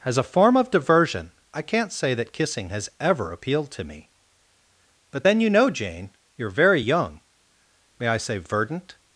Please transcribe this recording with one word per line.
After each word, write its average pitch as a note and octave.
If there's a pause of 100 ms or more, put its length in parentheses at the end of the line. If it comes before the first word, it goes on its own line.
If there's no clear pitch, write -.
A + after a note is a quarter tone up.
"As B2
a C3
form A3+
of B3
diversion D#3+ (220)
I D#3
can't G#3+
say C3+
that A#2
kissing A#2+
has G2+ (100)
ever C3
appealed C#3
to -
me." D2+ (1000)
"But C#3+
then, G#3+
you A3
know, A#3
Jane, F#2+ (260)
you're A2
very D#3+
young A2+ (760)
may A#2+
I A2+
say A2
verdant? A2 (200)